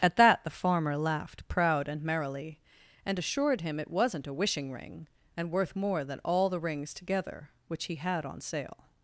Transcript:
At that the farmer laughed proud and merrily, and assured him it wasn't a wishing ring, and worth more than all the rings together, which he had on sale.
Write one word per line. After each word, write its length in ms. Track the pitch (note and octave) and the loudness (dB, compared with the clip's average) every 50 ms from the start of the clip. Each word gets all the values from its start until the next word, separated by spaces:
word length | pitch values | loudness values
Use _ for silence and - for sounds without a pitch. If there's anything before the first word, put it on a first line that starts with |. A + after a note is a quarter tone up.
At 140 | - F3 - | 4 4 8
that 280 | - A#3 A#3 G#3 - - | 8 8 8 8 6 0
the 60 | D#3 | -8
farmer 480 | - - - F3+ F3+ E3+ D#3 D3 C#3+ | -6 0 2 2 2 4 2 0 0
laughed 500 | D3 D#3 D#3+ D#3 D3 - - - - - | 0 0 0 0 -2 -4 -8 -14 -16 -10
proud 400 | _ - F3+ F3 E3 D#3 C#3+ C#3+ | _ 2 2 4 4 4 2 0
and 140 | D3 D3+ D3+ | -2 -4 -4
merrily, 580 | D3+ D#3+ D#3+ E3 D3 C#3 C3+ C#3 D3+ D#3+ D3+ _ _ _ - - - - - - _ | -2 -2 0 0 -2 -2 -4 -6 -10 -10 -14 _ _ _ -20 -20 -20 -20 -20 -8 _
and 140 | - F#3+ F3 | -2 -2 -2
assured 420 | E3 - - C#4+ C#4+ D4 C4+ G3 | -2 -2 0 2 4 4 2 2
him 180 | E3 E3 D3 D3+ | 0 -4 -2 -4
it 120 | D3+ - | -4 -2
wasn't 360 | D#3+ F3+ A#3 B3+ - D3+ C3 | 2 2 2 2 0 -4 -6
a 60 | D3 C#3 | -6 -2
wishing 380 | C#3+ G3 G#3 - D3+ C#3 C3+ | -2 0 0 0 -2 -4 -6
ring, 360 | B2+ - - - - E3 D#3+ - _ _ _ _ _ | -8 -10 -12 -12 -14 -14 -16 -18 _ _ _ _ _
and 140 | E3+ E3+ E3+ | -6 -6 -2
worth 240 | D#3+ F#3+ F#3+ E3+ - | 0 0 0 0 -2
more 280 | F#3+ G3 G3+ F#3+ D#3+ C#3 | -4 -2 0 0 -2 -2
than 160 | C3+ C#3 - - | -4 -8 -6 -2
all 240 | - F3 F3+ F#3+ F#3+ | 0 2 2 2 2
the 100 | F3+ F3 | 0 -2
rings 340 | D#3+ E3 D3+ C#3+ C#3+ - - | -2 -4 -4 -4 -6 -8 -12
together, 580 | - F3+ - F#3+ F#3+ - - - - D3 - _ _ _ | -12 -6 -2 -2 -2 -2 -4 -12 -12 -16 -18 _ _ _
which 180 | _ E3 - - | _ -8 -6 -6
he 100 | - E3+ | -6 -6
had 300 | C#3 D3 F3+ F#3 E3 - | -4 -2 -2 -2 -2 -4
on 140 | C#3 - - | -6 -10 -10
sale. 500 | - - - D3+ C3+ - - - - _ _ _ | -10 -6 -6 -6 -6 -6 -12 -18 -20 _ _ _